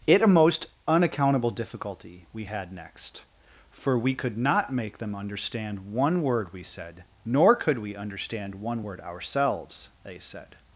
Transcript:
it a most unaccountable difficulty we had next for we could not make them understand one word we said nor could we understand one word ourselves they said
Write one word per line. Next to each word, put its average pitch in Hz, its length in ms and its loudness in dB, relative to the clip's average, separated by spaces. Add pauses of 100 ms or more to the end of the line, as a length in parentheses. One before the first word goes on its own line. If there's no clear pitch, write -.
it 196 160 6
a 220 40 6
most 170 400 6 (200)
unaccountable 139 640 2
difficulty 95 800 -8
we 110 120 -8
had 98 280 -8
next - 520 -14 (460)
for - 280 0
we 131 180 2
could 113 220 -4
not 139 340 2
make 113 260 -4
them 107 160 -6
understand 101 760 -6
one 151 300 2
word 117 320 0
we 90 100 -10
said 85 420 -12 (220)
nor 151 300 6
could 143 240 0
we 104 160 -6
understand 101 600 -6
one 110 280 -4
word 98 180 -8
ourselves 90 880 -2 (160)
they 92 140 -12
said - 380 -14 (180)